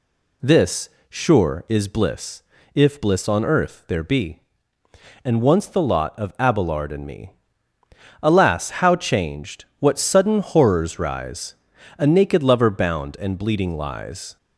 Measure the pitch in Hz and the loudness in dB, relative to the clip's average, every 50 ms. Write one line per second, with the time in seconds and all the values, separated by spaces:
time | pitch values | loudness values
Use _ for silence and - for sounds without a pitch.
0 | _ _ _ _ _ _ _ _ - 123 160 147 92 - - - - _ _ _ | _ _ _ _ _ _ _ _ 0 4 4 4 4 2 -2 -10 -10 _ _ _
1 | _ _ - - - - 165 120 90 73 67 85 - - 113 107 101 95 - 110 | _ _ -12 -6 2 4 4 4 4 2 -2 -6 -6 -2 -2 -2 -2 -2 -2 -2
2 | 104 73 57 - - - - - _ _ _ _ _ _ _ 139 143 143 - - | -2 -2 -2 -8 -14 -16 -16 -18 _ _ _ _ _ _ _ 2 2 2 2 -2
3 | - 104 95 90 - - 104 107 113 - 156 127 76 - - - _ - 92 82 | -2 0 0 0 0 -2 -2 0 0 0 0 0 -2 -4 -8 -20 _ -6 -6 -6
4 | 80 - 135 135 98 80 80 _ _ _ _ _ _ _ _ _ _ _ _ _ | -2 -2 -2 -2 -2 -4 -10 _ _ _ _ _ _ _ _ _ _ _ _ _
5 | - - - _ _ 127 117 117 117 135 160 202 - - - 196 165 120 92 80 | -20 -20 -20 _ _ -2 -2 2 4 4 2 2 0 -2 -2 -2 0 2 0 0
6 | 78 - - - 107 92 - - 127 127 113 104 92 82 78 76 73 73 73 71 | 0 -4 -6 -8 -10 -8 -6 -2 -2 0 0 0 -2 -2 -2 -4 -6 -8 -8 -10
7 | 71 71 65 50 53 - _ _ _ _ _ _ _ _ _ _ _ _ _ _ | -10 -12 -12 -14 -16 -20 _ _ _ _ _ _ _ _ _ _ _ _ _ _
8 | - - _ _ - 151 165 190 175 117 85 85 - - - - 185 180 180 175 | -20 -20 _ _ 2 4 6 6 6 4 2 -2 -6 -10 -6 0 2 2 2 2
9 | - - 139 104 85 73 71 73 76 - - - - _ _ _ 139 143 - - | 0 -2 -2 -2 -2 -4 -8 -10 -14 -16 -18 -20 -20 _ _ _ 0 0 0 0
10 | - - - 190 190 214 214 208 185 - - 165 139 110 92 82 82 82 - - | -4 2 4 4 4 4 0 -2 -2 0 2 4 4 4 4 2 -2 -4 -6 -6
11 | 85 73 67 65 64 64 67 - - - _ _ _ _ _ _ - - - - | -6 -6 -6 -8 -10 -12 -12 -12 -14 -16 _ _ _ _ _ _ -20 -20 -6 -2
12 | 147 143 165 190 196 190 - 175 139 131 123 117 123 110 98 95 95 87 85 76 | 0 2 4 4 4 2 0 0 4 2 4 4 4 0 2 0 -2 -2 -2 -4
13 | 69 69 - - 101 98 95 87 101 110 110 95 95 90 82 76 73 71 64 53 | -8 -10 -12 -8 -6 -6 -6 -4 -4 -4 -2 -2 -4 -4 -4 -6 -8 -8 -8 -10
14 | 52 52 - - - - - _ _ _ _ | -12 -12 -14 -14 -16 -18 -20 _ _ _ _